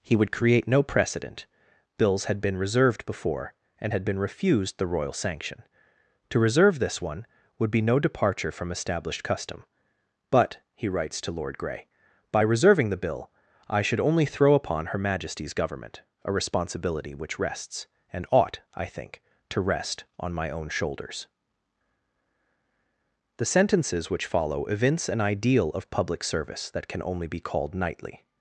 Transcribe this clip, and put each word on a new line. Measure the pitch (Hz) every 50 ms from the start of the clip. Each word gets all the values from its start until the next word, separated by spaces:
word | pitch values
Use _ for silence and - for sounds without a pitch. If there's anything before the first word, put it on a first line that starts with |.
| _
He | - 120
would | 104 107 98
create | - - 120 117 120 120 -
no | 113 123 139 139
precedent. | - - 117 95 - - - - 64 - - - _ _ _ _ _ _ _ _ _ _
Bills | - 113 101 95 98 -
had | - 104 101
been | 98 101 95
reserved | 92 95 98 107 123 131 127 107 - -
before, | - - - - 87 73 65 - - _ _ _ _ _ _
and | - 107
had | 113 95 95
been | 107 98 98
refused | 98 98 - - - 190 156 107 95 - - -
the | 95
royal | 87 87 80 73 69
sanction; | - - - 98 82 78 - - - - - _ _ _ _ _ _ _ _ _ _ _ _ _
to | - 120
reserve | 113 110 113 151 190 208 180 135
this | 107 82 - -
one | 87 82 76 87 117 _ _ _ _ _ _ _
would | 113 110
be | 107 113
no | 107 113 120 147
departure | 151 160 - - 110 101 92 - - 80
from | - - 87 87
established | 87 - - - 87 85 78 82 73 - -
custom; | - 98 - - - - - - _ _ _ _ _ _ _ _ _ _ _ _ _
but, | - 123 104 - - - _ _ _
he | _ -
writes | 101 92 87 80 76 - -
to | - -
Lord | 85 82 76 69 69
Grey, | - - 73 64 - - _ _ _ _ _ _ _ _ _
'by | - 107
reserving | 107 110 117 117 139 202 202 165 120 104
the | 95 90 -
Bill, | 85 71 64 64 _ _ _ _ _ _ _ _
I | - 104 104
should | 101 - 123 104
only | 98 143 165 165 151
throw | 139 - - 143 143 147
upon | 139 - - 82 78 80 - -
Her | 101
Majesty's | 98 101 95 90 95 - - - 78 73 -
Government... | - 82 78 76 65 57 57 - - _ _ _ _ _
a | - 98
responsibility | 95 - - - 95 87 85 - 90 80 90 82 76 - 73 69
which | 71 78 - - -
rests, | 95 - - - - - - - - _ _ _ _ _ -
and | 92 85 -
ought, | 127 131 - - - - _ _ _
I | 90 90
think, | - - - 58 - - - _ _ _ _ _ _
to | - 107
rest, | 92 95 85 71 - - - - - _ _ -
on | 87 87 87
my | 82 80 71
own | 73 82 78 76
shoulders.' | - - - 76 69 - - - - - - _ _ _ _ _ _ _ _ _ _ _ _ _ _ _ _ _ _ _ _ _ _ _ _ _ _ _ _ _ _ _ _ _ _ _ _ _ _ _ _ _ _
The | - 117
sentences | - - 180 196 202 - 180 147 - 92 85 82 -
which | 92 78 -
follow | - - 87 80 76 73 71 71
evince | - 104 104 120 135 156 170 - -
an | 98 113
ideal | 104 101 104 104 107 123 131 120 90 78
of | - 95 - _
public | - - 90 80 85 - -
service | - - 82 73 - - - - -
that | - 87 -
can | - - 90
only | - 87 92 87 85
be | 78 85 85
called | - - - 82 71 76 90
knightly. | 92 90 82 - - - - - - _ _ _ _